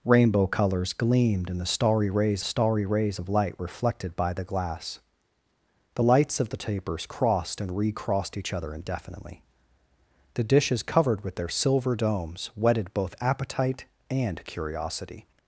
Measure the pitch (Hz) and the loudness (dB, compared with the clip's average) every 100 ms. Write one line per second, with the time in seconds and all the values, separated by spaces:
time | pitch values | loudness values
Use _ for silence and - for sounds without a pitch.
0 | 120 120 120 101 95 - 101 92 90 - | 8 6 8 4 2 2 2 2 -2 -2
1 | 117 123 120 98 87 90 87 - 117 110 | 2 4 4 2 -2 -4 -4 0 2 2
2 | 101 101 107 101 - - 110 110 98 107 | 2 2 0 0 -4 0 2 0 0 0
3 | 107 98 90 104 98 - 87 - 120 - | 0 -2 0 2 0 -4 -8 -2 -2 -2
4 | 90 - 90 90 90 95 87 80 - - | -8 -2 -2 -2 -4 -4 -4 -6 -10 -14
5 | _ _ _ _ _ _ _ _ _ - | _ _ _ _ _ _ _ _ _ 0
6 | 117 127 151 - 117 - - 101 - 82 | 4 6 4 -2 -4 -4 -4 -4 -4 -6
7 | - - 120 95 82 - 98 92 107 107 | -6 -2 0 0 -2 -8 -4 -2 -2 -2
8 | - 98 95 104 - 90 78 78 - 87 | -2 -2 -2 -8 -6 -6 -6 -8 -6 -8
9 | - - - - _ _ _ _ _ _ | -8 -12 -14 -16 _ _ _ _ _ _
10 | _ _ _ - 110 139 - 123 - 165 | _ _ _ -4 4 4 6 -2 2 2
11 | 135 104 95 - 87 - 139 135 127 113 | 4 0 -2 -6 -4 0 2 2 0 0
12 | 110 101 82 85 - - 117 117 90 - | 0 0 -4 -8 -12 0 2 2 0 -4
13 | 92 - 123 131 135 - 131 131 - _ | -4 -2 -2 -2 -4 -2 -2 -2 -12 _
14 | _ 135 117 85 - - 78 78 82 - | _ -2 -2 -4 -8 -8 -6 -4 -6 -6
15 | 92 - - _ | -10 -14 -18 _